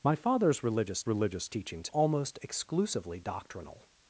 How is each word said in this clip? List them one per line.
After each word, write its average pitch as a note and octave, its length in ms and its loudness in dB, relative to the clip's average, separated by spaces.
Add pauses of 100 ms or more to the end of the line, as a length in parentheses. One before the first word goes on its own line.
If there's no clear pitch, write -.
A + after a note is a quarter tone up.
My D3 120 6
Father's A3 480 2
religious G#2+ 440 0
religious G#2 420 0
teaching F2 340 -6
to - 100 -10
almost D3+ 560 0
exclusively G#2+ 760 -4
doctrinal. - 680 -10 (240)